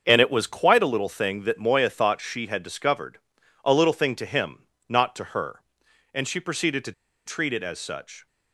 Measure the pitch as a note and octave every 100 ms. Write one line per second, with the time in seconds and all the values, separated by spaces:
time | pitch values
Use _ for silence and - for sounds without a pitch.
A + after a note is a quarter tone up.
0 | - A#2 C3 B2 - - E3+ A#3 D#3+ A2+
1 | G2+ - G2+ G2+ G2+ A2 A2 C3+ A#2 -
2 | G#2+ G#2 - A#2+ A2 G2+ F2 - C#3+ C#3+
3 | C2 - _ _ _ _ - C#3 E3 D3+
4 | C#3+ A#2 G2+ C3 F2+ B1+ _ _ _ A#2+
5 | B2+ - F#2 G#2 D2+ - _ _ _ _
6 | _ C3+ C3+ F#3 F3 D#3 E3+ C#3 A#2+ -
7 | _ _ - - D3+ A#2 F2+ E2 - C#2+
8 | - - _ _ _